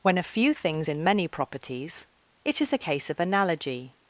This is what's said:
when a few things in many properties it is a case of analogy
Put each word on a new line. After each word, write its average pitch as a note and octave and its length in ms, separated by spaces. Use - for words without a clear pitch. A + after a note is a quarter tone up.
when F#3 160
a F3+ 60
few C4+ 320
things D#3 340
in D3+ 160
many F#3+ 240
properties C3+ 800
it D4 160
is D4 120
a C4 60
case D3 320
of D3+ 100
analogy E3+ 760